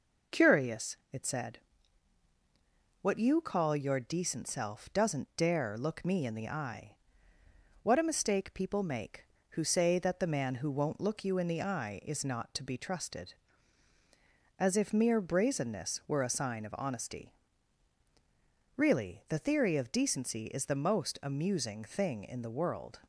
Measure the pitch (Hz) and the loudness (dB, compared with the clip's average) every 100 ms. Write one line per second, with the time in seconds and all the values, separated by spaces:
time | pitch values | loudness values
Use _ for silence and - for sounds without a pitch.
0 | _ _ _ - 330 175 127 110 - - | _ _ _ 6 8 8 4 -4 -8 -10
1 | _ 131 - 127 117 113 _ _ _ _ | _ -8 -4 -4 -6 -12 _ _ _ _
2 | _ _ _ _ _ _ _ _ _ _ | _ _ _ _ _ _ _ _ _ _
3 | 185 - 233 320 - 190 156 151 139 135 | 0 2 4 4 2 2 2 2 2 -2
4 | 120 170 175 123 - - 107 104 - 190 | 0 -2 -2 -4 -6 -4 -4 -6 -4 2
5 | 220 143 - - 165 170 117 110 151 - | 2 0 -6 0 2 2 0 -2 -4 -4
6 | 170 190 127 110 110 151 135 101 - _ | -2 0 -2 -4 -6 -6 -6 -8 -14 _
7 | _ _ _ _ - - _ - 202 269 | _ _ _ _ -20 -20 _ -4 4 4
8 | 330 302 - 196 - - 190 202 185 123 | 4 2 2 2 0 -4 -2 0 0 -4
9 | - - _ _ _ - 156 - 170 180 | -6 -14 _ _ _ -4 2 4 4 4
10 | 185 180 175 143 131 127 147 135 147 - | 2 0 0 2 0 -2 -2 0 -2 0
11 | 190 214 196 185 175 165 196 185 107 101 | -4 -2 -2 0 0 0 -2 -2 -4 -6
12 | - 147 139 120 - - 131 123 - 180 | -6 -4 -2 -4 -4 -8 -6 -6 -4 -6
13 | - - 90 - _ _ _ _ _ _ | -6 -8 -10 -16 _ _ _ _ _ _
14 | _ _ _ _ _ _ 190 190 202 214 | _ _ _ _ _ _ 2 2 2 4
15 | 233 226 170 175 240 269 120 101 - - | 4 4 4 4 4 0 -4 -4 -6 -8
16 | - 147 123 - 135 113 107 - 135 123 | -2 0 0 -2 -2 -4 -8 -6 -6 -4
17 | - - - _ _ _ _ _ _ _ | -8 -10 -14 _ _ _ _ _ _ _
18 | _ _ _ _ _ _ _ - 302 165 | _ _ _ _ _ _ _ 2 4 4
19 | 95 - _ 208 - 302 220 151 120 233 | 0 -10 _ -4 0 2 2 2 0 0
20 | 269 143 123 113 110 135 - 139 156 208 | 0 -2 -4 -6 -6 -6 -2 0 2 0
21 | - - 143 139 180 185 110 104 110 - | -2 -6 -6 -2 0 0 -2 -8 -8 -2
22 | 190 110 - 127 117 120 170 101 58 - | -2 -2 -8 -8 -6 -2 -2 -2 -8 -16